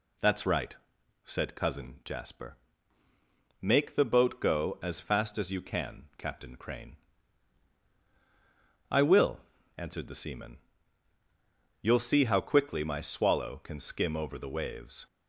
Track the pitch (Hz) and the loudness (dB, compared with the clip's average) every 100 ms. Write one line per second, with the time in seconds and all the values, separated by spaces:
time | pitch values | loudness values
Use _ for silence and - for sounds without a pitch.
0 | _ _ 107 101 95 78 - - _ _ | _ _ 2 2 0 0 -2 -12 _ _
1 | _ _ - - 78 - 85 69 64 64 | _ _ -6 -2 -2 0 -2 -2 -10 -14
2 | - 64 58 - 58 - _ _ _ _ | -8 -8 -8 -14 -16 -16 _ _ _ _
3 | _ _ _ _ _ _ 92 127 151 - | _ _ _ _ _ _ 4 4 4 0
4 | 131 123 123 - 95 78 82 - 90 85 | 4 4 4 2 2 2 0 -2 -4 -4
5 | - 104 110 - 92 95 - 95 60 55 | 0 0 0 -4 -4 -4 -4 -6 -6 -10
6 | 65 - 76 - 64 62 - 64 58 - | -18 -8 -8 -8 -14 -12 -10 -10 -12 -18
7 | _ _ _ _ _ _ _ _ _ _ | _ _ _ _ _ _ _ _ _ _
8 | _ _ _ _ _ _ _ _ _ 139 | _ _ _ _ _ _ _ _ _ 2
9 | 143 196 90 57 - _ _ - 85 85 | 6 6 6 0 -18 _ _ -10 -6 -6
10 | 73 67 80 62 57 58 _ _ _ _ | -6 -6 -6 -8 -12 -18 _ _ _ _
11 | _ _ _ _ _ _ _ _ 101 120 | _ _ _ _ _ _ _ _ 2 4
12 | - 147 120 101 - 143 139 78 78 73 | 4 4 4 2 4 2 2 -4 -2 -2
13 | - - 101 82 58 67 - 73 - - | -4 2 2 2 0 -10 -10 -8 -6 -2
14 | 87 78 76 69 69 78 71 58 58 - | -2 -2 -4 -6 -6 -4 -4 -8 -8 -10
15 | - _ | -10 _